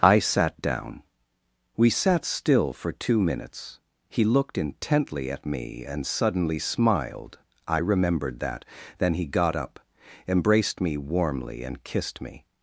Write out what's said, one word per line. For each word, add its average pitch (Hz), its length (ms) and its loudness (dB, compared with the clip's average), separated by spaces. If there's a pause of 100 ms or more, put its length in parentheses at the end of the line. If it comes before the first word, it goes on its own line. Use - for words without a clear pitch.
I 98 140 8
sat 90 460 0
down. 55 400 -6 (720)
We 117 140 6
sat - 340 0
still 92 480 2
for - 180 -6
two 113 300 0
minutes; 65 580 -4 (300)
he - 140 0
looked 123 340 2
intently 78 720 -2
at 69 160 -8
me 60 400 -6
and 69 220 -6
suddenly 90 500 -2
smiled, 65 800 -2 (300)
I 80 140 2
remembered 85 600 2
that, 64 260 -6 (340)
then 90 160 2
he 87 100 -2
got 80 320 0
up, - 240 -8 (440)
embraced 101 540 2
me 82 180 0
warmly 69 680 -2
and 64 180 -8
kissed - 380 -6
me. - 240 -12 (180)